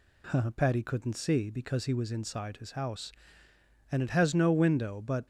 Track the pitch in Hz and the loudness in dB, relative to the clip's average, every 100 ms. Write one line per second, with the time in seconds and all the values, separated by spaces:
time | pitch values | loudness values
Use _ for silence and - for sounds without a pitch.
0 | _ _ - 139 113 - 135 120 117 127 | _ _ -2 0 0 0 2 2 -2 -4
1 | 120 107 - 151 107 117 - 131 135 123 | -4 -4 0 0 0 -8 -4 -2 0 -2
2 | 110 117 107 110 104 104 110 139 135 107 | -2 -4 -6 -8 -8 -10 -12 -8 -6 -8
3 | - - - - - _ _ _ _ 135 | -12 -16 -20 -20 -20 _ _ _ _ -2
4 | 123 170 165 170 170 160 165 147 110 101 | 2 4 4 6 4 6 4 4 0 -6
5 | 110 127 | -4 -4